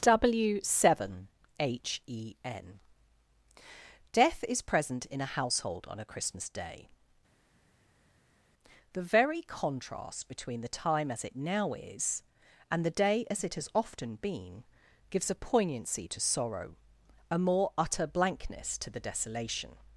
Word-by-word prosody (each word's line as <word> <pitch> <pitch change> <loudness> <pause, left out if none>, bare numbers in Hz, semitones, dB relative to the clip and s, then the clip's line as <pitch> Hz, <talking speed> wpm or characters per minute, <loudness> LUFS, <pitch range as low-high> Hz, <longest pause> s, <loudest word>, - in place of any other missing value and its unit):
W 225 -3 +6
seven 100 - +5 0.3
H 125 -5 -1
E 110 -4 -9
N 95 -5 -10 1.3
Death 250 +8 +6
is 245 0 +1
present 125 -5 +1
in 135 0 -6
a 135 - -4
household 125 - 0
on - - -10
a - - -9
Christmas - - -4
Day, - - -10 2.0
the 185 - -5
very 240 - +5
contrast 150 - -6
between 120 -2 -8
the 120 - -7
time 155 +2 0
as 120 -1 -4
it - - -10
now 190 +9 0
is, - - -2 0.5
and 165 0 +1
the 165 - +2
day 205 +6 +3
as 205 0 -1
it 185 - -2
has 160 - -6
often 125 - -1
been, 115 - -7 0.5
gives 190 0 +1
a 195 - 0
poignancy 175 - 0
to - - -6
sorrow, - - +1 0.6
a 170 - +1
more 180 +2 +3
utter 160 +1 +1
blankness 180 - -1
to - - -6
the - - -8
desolation. 115 -1 -3
160 Hz, 135 wpm, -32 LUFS, 120-200 Hz, 2.0 s, W